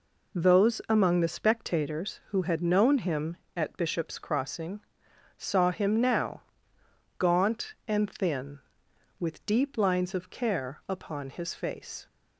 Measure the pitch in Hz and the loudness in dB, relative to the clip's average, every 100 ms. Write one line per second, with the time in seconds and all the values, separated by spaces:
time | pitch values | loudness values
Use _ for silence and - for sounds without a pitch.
0 | _ _ _ 180 180 180 220 - - 220 | _ _ _ 2 6 6 6 0 0 4
1 | 185 175 165 - 208 226 - 165 151 156 | 4 4 0 0 0 0 -2 -2 0 -4
2 | 202 - _ 196 170 160 170 180 240 285 | -6 -12 _ -2 0 0 2 4 4 2
3 | 175 156 156 175 _ - 160 - 165 - | 0 -2 -4 -8 _ -6 -6 -4 -4 -4
4 | 147 - - 147 135 - 165 208 _ _ | -6 -10 -4 -4 -4 -8 -10 -10 _ _
5 | _ _ _ _ - 190 180 175 202 220 | _ _ _ _ -2 2 2 2 0 2
6 | 254 202 117 - _ _ _ _ _ _ | 2 0 -2 -8 _ _ _ _ _ _
7 | _ _ 175 175 202 226 - - - 208 | _ _ 2 2 2 -2 -8 -12 -2 0
8 | 208 - 185 135 139 143 _ _ _ _ | 0 0 -2 -2 -6 -14 _ _ _ _
9 | _ _ 165 - - 220 277 - 196 180 | _ _ -6 -6 -2 0 0 0 2 2
10 | 180 185 - - 233 170 131 147 - 185 | 0 -4 -6 -4 -2 -2 -4 -10 -8 -8
11 | - 151 139 - 170 - 165 - - - | -6 -8 -6 -8 -8 -6 -6 -6 -12 -16
12 | - _ _ | -16 _ _